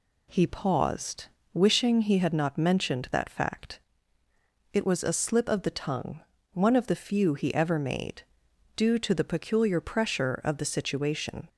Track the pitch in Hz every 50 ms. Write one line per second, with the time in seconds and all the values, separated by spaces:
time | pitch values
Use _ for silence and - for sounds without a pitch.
0 | _ _ _ _ _ _ - 196 175 - - - - 196 175 143 - 69 - -
1 | - - - - - - _ _ _ _ _ 160 185 214 - - - 240 233 233
2 | 214 208 202 185 180 165 160 156 147 139 - - 156 175 185 185 - - 143 123
3 | 127 - - - - - - - - - - - - - - - _ _ _ _
4 | _ _ _ _ _ _ _ _ _ _ _ _ _ _ - 202 - 196 180 170
5 | - - 170 - - - 226 233 233 - 220 196 - 165 - - - - 139 -
6 | - - - 160 - _ _ _ _ _ _ 175 190 226 254 254 226 - 180 -
7 | - - 202 202 202 165 143 - - 139 - 147 165 165 170 151 143 127 - -
8 | - - - - - _ _ _ _ _ _ _ _ _ _ - 220 226 233 233
9 | 226 - 185 151 151 - 175 160 - - 220 220 226 214 180 165 - - - 226
10 | 220 - - - 135 131 123 - - - 151 143 147 - - 156 - - - 135
11 | 143 147 151 - - - - - 160 - _